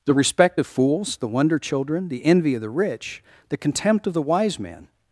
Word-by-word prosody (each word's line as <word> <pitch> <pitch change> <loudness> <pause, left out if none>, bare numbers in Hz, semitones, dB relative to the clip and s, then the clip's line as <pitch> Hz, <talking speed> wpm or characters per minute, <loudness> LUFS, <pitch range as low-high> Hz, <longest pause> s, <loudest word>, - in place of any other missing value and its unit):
The 145 - +4
respect 160 +5 +4
of 150 - +1
fools, 145 +10 0
the 125 - -6
wonder 145 +8 +1
children, 150 +6 -4
the 125 -2 -9
envy 160 -3 +4
of 120 - -5
the 110 -1 -8
rich, - - -4 0.3
the - - -4
contempt 205 +9 0
of 200 - -3
the 165 - 0
wise 175 +6 0
man. 85 -5 -13
150 Hz, 210 wpm, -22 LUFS, 130-180 Hz, 0.3 s, The